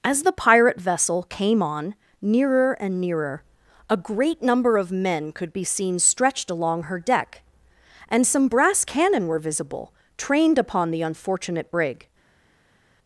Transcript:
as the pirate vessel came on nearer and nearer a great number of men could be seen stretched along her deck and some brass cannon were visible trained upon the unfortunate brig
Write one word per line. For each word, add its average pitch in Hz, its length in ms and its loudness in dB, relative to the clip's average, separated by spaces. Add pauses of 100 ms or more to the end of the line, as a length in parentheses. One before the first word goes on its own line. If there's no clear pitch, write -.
as 277 200 0
the 370 80 4
pirate 233 480 4
vessel 175 500 -2
came 208 320 0
on 151 320 -4 (280)
nearer 262 520 2
and 190 260 -4
nearer 160 440 -4 (440)
a 220 100 0
great 220 440 -2
number 240 360 2
of 185 140 -2
men 180 400 -2
could 170 220 -10
be 190 100 -6
seen 180 360 -4
stretched - 500 0
along 165 340 -2
her 175 140 -8
deck 208 460 -2 (680)
and 240 160 2
some 269 220 2
brass 294 360 2
cannon 302 440 0
were 160 120 -2
visible 151 540 -8 (240)
trained 311 420 2
upon 175 320 -2
the 165 100 -4
unfortunate 165 720 -6
brig 156 400 -4 (960)